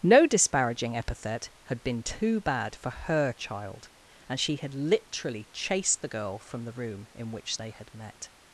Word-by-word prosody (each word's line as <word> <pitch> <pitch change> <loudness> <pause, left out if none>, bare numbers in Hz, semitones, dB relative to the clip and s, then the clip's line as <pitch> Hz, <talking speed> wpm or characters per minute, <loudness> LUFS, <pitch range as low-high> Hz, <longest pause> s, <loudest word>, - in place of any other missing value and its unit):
No 250 - +11
disparaging 120 - +4
epithet 115 -1 -5 0.2
had 125 -3 -5
been 120 -3 -2
too 220 - 0
bad 130 - -1
for - - -7
her 150 -1 +1
child, 100 -4 -9 0.4
and 130 +1 -3
she 155 - +2
had 140 -1 -8
literally 135 - -1
chased 190 -1 +2
the - - -5
girl 105 -2 -6
from 120 +1 -10
the 115 - -9
room 115 -3 -9
in 115 -1 -9
which 110 - -3
they 110 -1 -10
had 105 0 -18
met. 110 -2 -13
120 Hz, 175 wpm, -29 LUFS, 110-150 Hz, 0.4 s, No